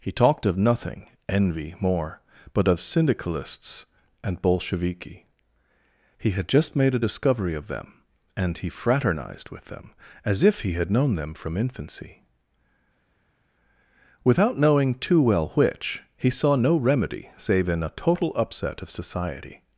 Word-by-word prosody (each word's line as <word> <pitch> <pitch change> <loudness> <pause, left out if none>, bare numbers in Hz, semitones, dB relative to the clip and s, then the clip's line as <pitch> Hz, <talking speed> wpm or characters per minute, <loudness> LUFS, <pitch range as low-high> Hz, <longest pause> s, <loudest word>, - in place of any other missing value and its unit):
He - - -6
talked 125 -1 +3
of 95 -2 +1
nothing 115 +4 0 0.2
envy 85 -5 -1
more 90 -5 -2 0.3
but 100 - +2
of 90 -3 +4
syndicalists 125 - -1 0.4
and 90 -3 -5
bolsheviki; 90 -1 -2 0.9
he 110 - 0
had 95 -2 -4
just 150 - +3
made 135 -1 +4
a 120 -2 +1
discovery 110 - +1
of 75 - -9
them - - -10 0.3
and 90 -3 -2
he 90 - -5
fraternized 90 - -1
with - - -15
them, - - -15 0.3
as 100 -2 0
if 210 0 +5
he 95 -5 -2
had 85 +3 -2
known 125 +3 +3
them 80 -3 -5
from 80 +1 -8
infancy. 110 - -6 2.0
Without 195 - +4
knowing 145 -3 +4
too 160 +7 +3
well 105 - +2
which, - - +1
he 130 - +2
saw 140 +3 +3
no 130 +7 +4
remedy 135 -4 0
save 95 -1 +1
in 85 -1 -1
a 80 - -5
total 170 0 0
upset 115 - -2
of - - -11
society. 90 -1 -6
100 Hz, 145 wpm, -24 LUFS, 90-135 Hz, 2.0 s, if